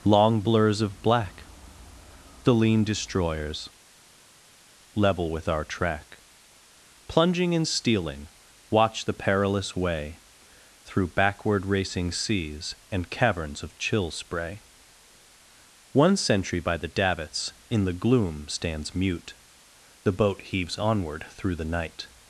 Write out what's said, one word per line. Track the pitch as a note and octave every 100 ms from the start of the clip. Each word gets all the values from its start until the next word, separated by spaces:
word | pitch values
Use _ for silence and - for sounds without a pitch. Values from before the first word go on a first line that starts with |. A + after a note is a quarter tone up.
Long | G2+ G#2 G#2+ A2+
blurs | G#2+ A2+ G#2+ G#2
of | G#2 G2
black, | A2 A#2+ F#2 - - - - - - - - - - -
The | -
lean | A#2 A2 A2
Destroyers, | G#2 G#2 - G2 E2+ D#2 D2+ D#2 - - - - - - - - - - - - -
level | G#2+ G2+ F2+ E2+
with | D#2+ F2
our | D#2+
track, | D#2 - F2+ D#2 - - - - - - - - - - -
Plunging | - F3 F3 F3+
and | E3+ D#3+
stealing, | - B2+ G#2+ D#2+ C#2+ D2 - - - -
watch | A2 A2 -
the | -
perilous | G#2 - G2 G2 G2+ F#2+
way | - F2+ D#2+ D2+ E2+ - - - - - -
Through | - - F2+
backward | - G2 - G#2+ G2+
racing | F#2 G2 F#2+ - F2
seas | F2 - G#2 D#2 D2+ - - -
and | F#2+ E2+
caverns | - A#2+ F2 D2+ D2
of | F2 -
chill | - A2 E2+
spray. | - - E2+ E2 G2+ - - - - - - - - _ - - - -
One | B2+ E3 G3
sentry | - G#2 F#2 F2+
by | E2+ E2
the | E2
davits, | - F#2+ E2 D2+ - - - -
in | A2+
the | F#2+
gloom | F2 A2+ B2+ F#2+ D2+ D2+
Stands | - E2+ D#2 D2
mute; | F2+ F#2+ E2+ - - - - - - - -
the | G#2+
boat | G2 G#2 F#2+
heaves | - G2 E2+ -
onward | G#2 A2 D#2+ D#2 -
through | - G2
the | E2
night. | D#2+ E2+ E2 - - -